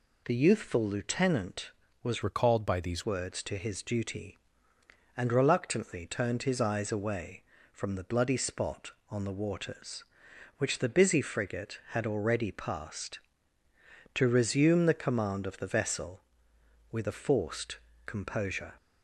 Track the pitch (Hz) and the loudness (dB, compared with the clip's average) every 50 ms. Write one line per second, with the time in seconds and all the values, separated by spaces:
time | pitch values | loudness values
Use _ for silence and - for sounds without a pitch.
0 | _ _ _ _ _ - 123 120 139 175 214 - - - - 123 110 101 101 101 | _ _ _ _ _ -2 0 6 6 6 6 6 2 0 0 2 2 2 -2 -2
1 | - - - - 185 190 165 117 90 98 - - - - _ _ _ _ _ _ | -4 -4 0 2 4 4 4 2 0 -4 -8 -12 -14 -14 _ _ _ _ _ _
2 | - 123 113 - - 95 _ - - 120 117 113 107 - 92 90 85 90 87 85 | -4 -4 -2 0 -2 -2 _ 2 4 4 4 4 2 0 -2 -2 -2 -4 -6 -4
3 | - 113 101 90 90 92 - - - - 101 98 104 113 95 - - - 120 117 | -4 -4 -4 -4 -4 -6 -8 -10 -8 -8 -8 -6 -4 -6 -6 -6 -4 -2 -2 -2
4 | 107 - - - 92 95 - _ _ _ _ _ _ _ _ _ _ - _ _ | -2 -4 -8 -12 -12 -14 -18 _ _ _ _ _ _ _ _ _ _ -20 _ _
5 | _ _ _ - 123 117 117 127 131 147 170 180 - - - 117 107 - - 90 | _ _ _ -4 -2 2 4 4 6 6 4 4 2 -4 -6 -6 -6 -6 -10 -12
6 | 82 - - - 123 120 120 120 - 135 127 123 120 104 104 104 104 104 113 104 | -10 -8 -4 -2 0 0 0 -2 -2 -2 0 0 0 0 0 -2 -2 -2 -4 -4
7 | 98 107 104 90 82 - 95 - _ _ _ _ - _ _ - - 101 98 95 | -2 -4 -4 -4 -6 -10 -16 -20 _ _ _ _ -20 _ _ -6 -4 -4 -4 -6
8 | 90 _ 117 120 127 131 131 120 - - - - 110 78 - - - - - _ | -4 _ 0 0 2 2 0 -2 -2 -4 -2 -2 -4 -4 -4 -8 -14 -18 -18 _
9 | _ _ 113 104 98 98 95 98 107 104 98 98 - - 101 - - - - - | _ _ -6 -6 -4 -4 -4 -4 -4 -4 -4 -6 -8 -10 -12 -12 -14 -14 -14 -14
10 | - _ _ _ - - - - - - _ _ 147 - - - - 120 113 170 | -16 _ _ _ -20 -20 -20 -20 -20 -20 _ _ -2 -2 0 -2 -2 2 6 6
11 | 196 190 185 147 117 - - 117 104 92 - 90 101 - - - _ - - 117 | 6 6 6 2 2 2 -2 -4 -4 -2 -4 -8 -8 -8 -12 -16 _ -4 -4 -2
12 | 110 113 104 104 101 113 117 117 117 95 - - - - 98 78 76 - - - | 0 0 -2 0 2 2 2 2 0 -4 -6 -6 -6 -4 -4 -4 -6 -10 -12 -12
13 | - - - - _ _ _ _ _ _ _ _ _ _ _ _ _ - - - | -12 -12 -12 -16 _ _ _ _ _ _ _ _ _ _ _ _ _ -20 -20 -20
14 | - - _ - 135 120 120 123 120 107 - 139 147 160 170 175 170 165 156 - | -20 -10 _ 0 2 4 4 4 4 4 4 4 6 6 6 6 4 4 2 2
15 | - 139 123 113 107 101 98 98 95 95 - - 101 92 - 113 98 - - - | 0 0 0 2 0 0 -2 -4 -4 -6 -6 -8 -6 0 0 0 0 0 -4 -6
16 | 78 85 92 - _ _ _ _ _ _ _ _ _ _ _ _ _ _ - 113 | -6 -10 -12 -16 _ _ _ _ _ _ _ _ _ _ _ _ _ _ -6 -4
17 | 107 - - - - - 143 113 85 71 - - - - - - _ _ - _ | -4 -4 -6 -4 2 2 4 4 2 -2 -6 -10 -10 -10 -12 -16 _ _ -20 _
18 | _ - - 104 92 - - 113 101 95 90 - - 87 - - _ _ _ _ | _ -8 -8 -6 -6 -4 -4 -4 -4 -2 -4 -6 -8 -10 -16 -20 _ _ _ _